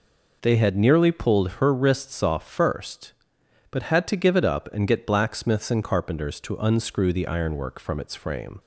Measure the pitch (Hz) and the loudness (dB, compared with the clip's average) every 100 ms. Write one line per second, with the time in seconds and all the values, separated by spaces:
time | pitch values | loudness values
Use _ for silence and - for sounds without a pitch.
0 | _ _ _ _ 117 113 107 98 113 165 | _ _ _ _ 2 4 4 4 4 6
1 | 170 165 123 104 90 - 139 127 135 131 | 4 2 2 2 2 0 0 2 2 0
2 | - - 92 80 - - 160 - - - | -4 -2 -2 -2 -6 -2 -2 -2 -12 -16
3 | - _ _ _ _ _ _ 131 - 165 | -20 _ _ _ _ _ _ -8 0 0
4 | 175 185 185 180 107 71 - 104 101 117 | 0 0 2 2 0 -2 -6 -4 0 0
5 | - 104 107 - - 110 - 113 - 92 | 2 0 0 -2 -2 -2 0 -4 0 -2
6 | - 80 73 - - 98 110 113 - - | -2 -6 -6 -8 -10 -4 0 0 0 0
7 | 92 87 87 85 82 73 65 - - 76 | 0 0 -2 -2 -2 -4 -8 -8 -8 -6
8 | - - - 65 50 92 | -8 -10 -8 -8 -8 -14